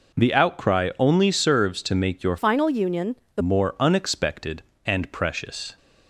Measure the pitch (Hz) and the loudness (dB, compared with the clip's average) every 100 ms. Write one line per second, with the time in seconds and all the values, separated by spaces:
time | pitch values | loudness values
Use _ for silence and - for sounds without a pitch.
0 | _ - 117 123 170 - - 92 92 - | _ 0 2 4 2 0 0 2 0 2
1 | 131 175 196 180 156 135 101 90 - 95 | 2 4 2 2 2 2 0 -2 -2 0
2 | 95 92 92 87 220 247 311 247 185 175 | 0 0 -2 0 0 0 0 0 -2 -2
3 | 196 247 _ - 127 98 95 - 143 185 | -4 -8 _ -4 0 2 0 0 2 2
4 | 185 - 76 - 80 78 _ _ - 95 | -2 -4 -4 -4 -10 -10 _ _ -4 -4
5 | 85 - 87 - - - - - _ _ | -4 -4 -4 -4 -12 -12 -14 -16 _ _